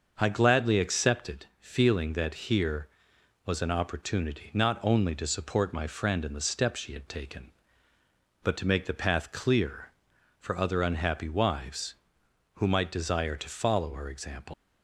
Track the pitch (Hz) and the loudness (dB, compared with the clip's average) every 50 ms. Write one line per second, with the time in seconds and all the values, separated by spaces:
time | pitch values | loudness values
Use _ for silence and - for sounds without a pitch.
0 | _ _ _ - 107 104 101 - 117 120 123 131 117 117 110 98 90 - - - | _ _ _ 0 0 2 4 6 6 6 6 6 4 4 4 4 4 2 0 2
1 | - 127 120 - - - 73 69 - - _ _ - - - - 123 123 110 90 | 4 4 2 2 -4 -12 -12 -12 -16 -20 _ _ -20 -6 2 4 4 6 6 4
2 | 80 78 80 85 82 80 - - - - 117 101 87 80 76 73 73 - _ _ | 0 0 0 0 -2 -2 -4 -8 -2 0 2 2 2 0 -2 -4 -6 -10 _ _
3 | _ _ _ _ _ _ _ _ _ - 87 80 87 82 87 85 85 - - 80 | _ _ _ _ _ _ _ _ _ -4 -2 -2 0 0 0 0 0 -2 -6 -10
4 | - - - 95 85 78 73 - - - - 104 113 117 113 - - 107 117 113 | -6 -2 -2 0 0 -2 -4 -8 -12 -4 0 2 2 2 0 0 2 2 4 4
5 | 101 87 78 73 78 76 - - - - - 107 101 95 - 80 78 76 - - | 2 0 -2 -4 -4 -6 -6 -6 -8 -2 0 0 0 0 -2 -6 -6 -6 -6 -4
6 | - 104 98 87 78 71 71 73 - - - - 127 120 - - - - 69 69 | -2 -2 0 0 -2 -6 -6 -6 -6 -6 0 0 0 0 0 -4 -12 -10 -12 -12
7 | 69 _ - 78 69 - - - 64 - _ _ _ _ _ _ _ _ _ _ | -12 _ -10 -10 -10 -10 -12 -16 -16 -18 _ _ _ _ _ _ _ _ _ _
8 | _ _ _ _ _ _ _ _ _ 92 87 - - 92 95 90 - - - - | _ _ _ _ _ _ _ _ _ -2 -2 0 2 2 2 2 0 -4 -6 0
9 | - 98 87 82 - - - - - 127 127 117 87 71 69 - - - _ _ | 2 2 2 2 0 -4 -14 -4 0 2 4 4 2 0 -4 -12 -18 -20 _ _
10 | _ _ _ _ _ _ _ _ - - 95 85 95 87 92 90 87 87 87 80 | _ _ _ _ _ _ _ _ -8 -6 -2 -2 0 0 2 2 2 2 0 0
11 | 87 85 78 - 85 80 78 98 113 104 78 71 64 67 - - - - - _ | 0 0 0 -2 -4 -4 0 2 2 2 2 -2 -8 -10 -10 -10 -10 -10 -12 _
12 | _ _ _ _ _ _ _ _ _ _ _ - 104 95 95 95 92 82 - 87 | _ _ _ _ _ _ _ _ _ _ _ -2 2 2 4 2 2 0 -4 -6
13 | 80 - 90 82 82 78 76 76 - - - - - 117 110 98 82 73 69 69 | -2 0 0 0 0 -2 -4 -6 -8 -12 -6 0 0 2 2 2 0 -2 -8 -8
14 | 73 69 67 - - 76 69 64 - - 78 _ _ _ _ _ | -10 -10 -10 -10 -10 -10 -10 -12 -12 -14 -16 _ _ _ _ _